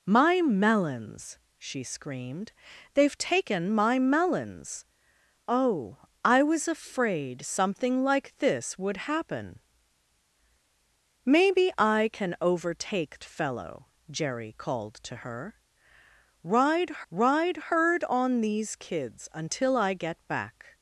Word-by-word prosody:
"My 285 - +6
melons!" 200 - +1 0.2
she 135 - -8
screamed. 135 - -10 0.4
"They've 285 0 +4
taken 220 - 0
my 220 +4 +3
melons! 260 - 0 0.6
Oh, 235 - 0 0.3
I 250 +3 +7
was 310 +2 +1
afraid 170 - -3
something 230 - 0
like 275 0 0
this 190 - -1
would 195 +1 -4
happen!" 315 +2 -5 1.6
"Maybe 370 +7 +5
I 215 +1 +4
can 190 -6 -5
overtake 170 -2 -2
fellow," - - -7 0.2
Jerry 125 -7 -5
called 105 -4 -6
to 125 - -11
her. 125 - -11 0.9
"Ride 305 - +1
ride 315 - +1
herd 335 0 +3
on 250 -3 +1
these 215 0 -2
kids 135 - -8
until 210 +12 -1
I 195 -5 +2
get 170 -2 -8
back!" - - -7
215 Hz, 105 wpm, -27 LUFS, -, 1.6 s, I